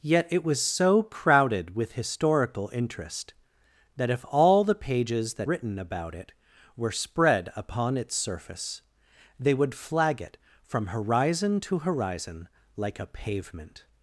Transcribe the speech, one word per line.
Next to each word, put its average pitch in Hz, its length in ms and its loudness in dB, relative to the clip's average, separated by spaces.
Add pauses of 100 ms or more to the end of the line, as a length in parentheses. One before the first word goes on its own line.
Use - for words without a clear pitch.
Yet 165 300 2
it 170 120 0
was 151 180 0
so 190 420 4
crowded 123 720 4
with 113 180 -2
historical 123 800 0
interest, 117 600 -8 (640)
that 123 120 -2
if 123 180 -2
all 180 360 6
the 202 120 2
pages 117 600 -2
that 110 140 -4
written 113 320 -4
about 85 380 -8
it - 160 -14 (460)
were 117 140 -2
spread 127 680 0
upon 120 400 -4
its - 180 -6
surface, - 680 -8 (560)
they 135 160 2
would 135 200 0
flag 156 460 -2
it - 160 -14 (280)
from 110 240 -4
horizon 147 720 0
to 185 180 -4
horizon 92 680 -4 (280)
like 104 220 -6
a 98 80 -8
pavement. - 800 -8 (180)